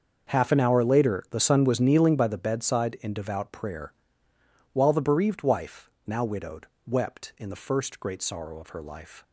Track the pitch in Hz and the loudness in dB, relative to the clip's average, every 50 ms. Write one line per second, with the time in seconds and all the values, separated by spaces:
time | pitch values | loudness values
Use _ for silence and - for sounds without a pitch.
0 | _ _ _ _ _ - - 135 123 - 143 143 127 120 123 123 117 120 131 147 | _ _ _ _ _ 0 2 2 4 4 4 4 4 4 4 4 4 6 6 6
1 | 147 127 98 90 - _ - 113 - - 143 139 139 131 120 104 123 131 143 160 | 6 4 0 -2 -6 _ -4 -2 2 2 4 4 4 2 2 4 4 4 6 6
2 | 165 165 156 135 123 107 104 95 - 113 113 117 - - 135 117 117 117 - - | 4 4 4 2 2 0 0 -4 -4 -4 -4 -4 -2 -2 -2 0 -2 -4 -6 -8
3 | - 107 101 107 101 107 101 98 101 _ - - - 104 87 78 76 - _ _ | -10 -8 -8 -6 -6 -6 -6 -8 -8 _ -10 -10 -8 -8 -8 -8 -12 -14 _ _
4 | _ _ _ _ _ _ _ _ _ _ _ _ _ _ _ 131 135 147 147 156 | _ _ _ _ _ _ _ _ _ _ _ _ _ _ _ 2 2 4 2 2
5 | 135 147 147 160 196 214 196 - - 139 113 87 82 - - - - _ _ _ | 2 2 2 2 2 0 -2 -2 0 0 0 0 -2 -12 -16 -20 -20 _ _ _
6 | _ - 107 117 123 110 104 98 85 80 78 80 - _ _ _ _ 117 117 127 | _ -6 -4 -4 -4 -4 -4 -8 -8 -10 -14 -14 -18 _ _ _ _ -2 -2 -2
7 | 113 - _ - - - _ _ 110 98 98 - - - 131 139 131 - - _ | -2 -2 _ -16 -20 -20 _ _ -12 -12 -12 -12 -6 -4 -4 -2 -2 -6 -12 _
8 | - 101 92 92 - - 101 85 80 80 80 80 78 - - 85 76 76 76 80 | -8 -8 -8 -6 -8 -8 -8 -10 -10 -12 -12 -14 -14 -14 -14 -12 -12 -12 -14 -14
9 | 80 - - - _ _ | -16 -18 -20 -20 _ _